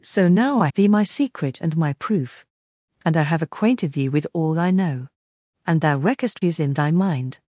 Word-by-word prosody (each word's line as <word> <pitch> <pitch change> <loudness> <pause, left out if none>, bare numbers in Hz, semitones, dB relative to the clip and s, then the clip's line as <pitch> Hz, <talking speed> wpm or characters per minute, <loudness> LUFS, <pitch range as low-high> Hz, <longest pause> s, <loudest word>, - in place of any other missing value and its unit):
So 195 -3 +2
now 235 +8 +4
I - - +4
thee 200 +1 +3
my 210 0 +5
secret 195 - -2
and 165 -1 -3
my 150 -3 +1
proof, 150 - -4 0.6
and 165 -1 +2
I - - +4
have 160 +2 -1
acquainted 210 - -1
thee 135 -1 -2
with 150 +2 -1
all 160 0 -1
I 180 +1 +1
know; 155 -9 -1 0.6
and 165 -2 +2
thou 150 -3 +2
reckest 215 - -1
is 170 -2 0
in 140 -3 -1
thy 150 +1 0
mind." 160 -8 -1
165 Hz, 200 wpm, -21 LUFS, 150-195 Hz, 0.6 s, my